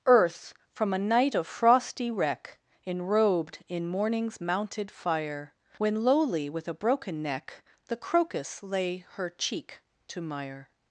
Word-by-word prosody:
Earth, 180 -9 +6 0.2
from 210 -3 0
a - - +2
night 230 +8 +3
of 160 - +1
frosty 245 +3 +4
wreck, 150 - -2 0.3
Enrobed 180 -2 +2
in 170 -1 -4
morning's 220 +4 -1
mounted 200 +4 -2
fire, 150 -6 -3 0.2
When 215 +1 +1
lowly, 255 - +3
with 165 +2 -7
a 165 - -3
broken 205 - -1
neck, 145 -2 -6 0.2
The 235 - -3
crocus 335 - -1
lay 185 -2 -3
her 180 -2 -4
cheek 175 - -4 0.3
to 180 - -8
mire. 140 -4 -8
185 Hz, 140 wpm, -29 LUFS, 165-225 Hz, 0.3 s, Earth